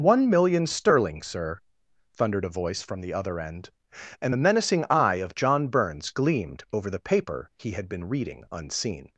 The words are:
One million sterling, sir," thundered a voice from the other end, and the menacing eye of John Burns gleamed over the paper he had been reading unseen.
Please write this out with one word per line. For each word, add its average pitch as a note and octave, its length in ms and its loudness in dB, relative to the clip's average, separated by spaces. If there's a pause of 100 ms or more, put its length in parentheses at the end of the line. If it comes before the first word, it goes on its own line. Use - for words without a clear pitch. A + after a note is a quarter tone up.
One A#3+ 300 6
million F3 340 6
sterling, A2+ 560 4
sir," E2 380 -6 (560)
thundered G2+ 280 0
a F#2 60 -4
voice F2 320 -4
from F#2+ 200 -10
the F2+ 120 -6
other F#2 260 -4
end, E2 300 -10 (500)
and C3 140 0
the B2+ 60 2
menacing F#3+ 520 2
eye A#2 280 2
of F#2 180 -6
John C#3+ 320 2
Burns F#2+ 440 -2
gleamed C3 520 -2 (100)
over G2+ 160 -4
the F#2+ 120 -6
paper - 560 -2
he A2 160 -8
had F#2 160 -6
been F2 200 -8
reading F2+ 440 -6
unseen. D#2 540 -6 (100)